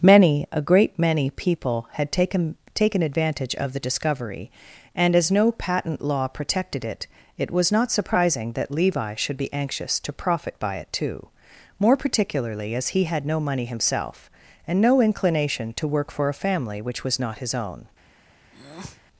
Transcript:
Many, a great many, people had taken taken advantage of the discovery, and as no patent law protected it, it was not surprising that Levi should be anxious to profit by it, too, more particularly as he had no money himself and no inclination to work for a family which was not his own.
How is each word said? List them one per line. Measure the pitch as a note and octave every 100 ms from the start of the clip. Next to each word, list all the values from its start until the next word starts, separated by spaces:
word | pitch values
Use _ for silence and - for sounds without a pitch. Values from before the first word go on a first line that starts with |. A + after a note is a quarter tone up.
Many, | F#3 G#3 F3+ D3 -
a | D3+
great | D3 F#3 G#3+ -
many, | E3 D#3 C3+
people | - F#3 E3+ C3+ A#2 -
had | - D3
taken | - F#3 F#3 D#3+ B2+ _
taken | - G#3+ G3
advantage | D#3+ D3+ D#3+ D3 C3
of | - C3+
the | C3+
discovery, | C3 - D#3 C3+ A#2 F#2 A2 - - - -
and | - F3
as | F3 E3
no | G3 A3+
patent | - - F3+ - D#3
law | D3 C#3 C3
protected | - D3 F#3 - C3+
it, | A2 G2 - - _ -
it | C3+
was | F3 F3
not | G#3+ B3
surprising | - - G3 F3 C3 A2+
that | A#2 -
Levi | D3 F#3 D3+ G#2+
should | A2 - C3+
be | C#3
anxious | C#3+ C#3 - - -
to | -
profit | - F#3 E3+ - -
by | G2+ F#2+
it, | -
too, | - C3+ D2+ - _ _ - - _
more | G3+ C4
particularly | C4 - G3 D3 A#2 G#2+ G#2
as | A#2 -
he | F#3
had | E3 D#3+ C#3
no | D#3+
money | D3 C3 A#2+
himself | A#2 B2+ B2 A#1+ - - - - - -
and | F3+
no | A3+ C4
inclination | A3 G#3 F#3 D#3+ D3 - A2+
to | - D3+
work | D3 C#3+
for | - C#3+
a |
family | C#3+ G3 F#3 A2+ G#2
which | A#2 -
was | C3 -
not | A#2+ G#2+
his | A#2+
own. | B2+ G2+ C2 - _ _ _ _ _ _ - C3+ D#3+ F#3+ - _